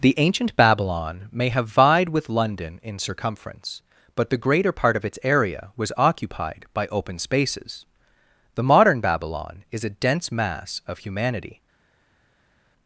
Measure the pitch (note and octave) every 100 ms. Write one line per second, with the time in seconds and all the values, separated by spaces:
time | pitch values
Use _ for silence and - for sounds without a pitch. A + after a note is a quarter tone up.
0 | C3 C#3+ D#3 - A#3+ - A#2 G#2+ G2 E2+
1 | D#2+ F2 G#2 A#2 B2 B2+ A2+ B2+ C#3 E3
2 | F3+ D#3 - A2+ A2 G2 E2 F2 A2+ G2
3 | - F#2+ A2+ G#2 - - - - _ _
4 | _ - A#2 B2+ C3 D#3 F#3+ - A#2+ A2
5 | G2+ - B2+ C#3+ G#2 D#2 G2+ - G#2+ -
6 | D3 - G2 - D#2+ - - - G#2 G#2
7 | - F2 - C3+ C3+ - - - - _
8 | _ _ _ _ _ - B2+ D#3 G#3+ C3
9 | G2+ E2 D#2+ D#2 D#2 F2+ - A2+ A2 G#2
10 | B2+ D#3 - A2+ G#2 D#2 - - - -
11 | G#2 F#2+ B2 A2 - - _ _ _ _
12 | _ _ _ _ _ _ _ _